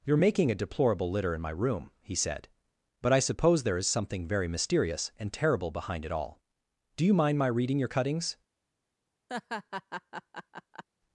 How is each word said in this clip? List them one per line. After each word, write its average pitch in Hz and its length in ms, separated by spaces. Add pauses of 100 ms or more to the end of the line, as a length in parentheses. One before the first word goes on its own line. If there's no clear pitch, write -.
"You're 147 140
making 180 340
a 107 60
deplorable 95 560
litter 92 240
in 80 60
my 80 80
room," 95 500
he - 160
said, - 320 (540)
"but 123 100
I 135 80
suppose 156 440
there 98 140
is 95 80
something 98 440
very 95 180
mysterious 85 720
and 104 140
terrible 104 380
behind 82 340
it 80 60
all. 78 280 (560)
Do 147 100
you 208 80
mind 151 240
my 139 100
reading 123 320
your 127 100
cuttings?" 143 480 (2750)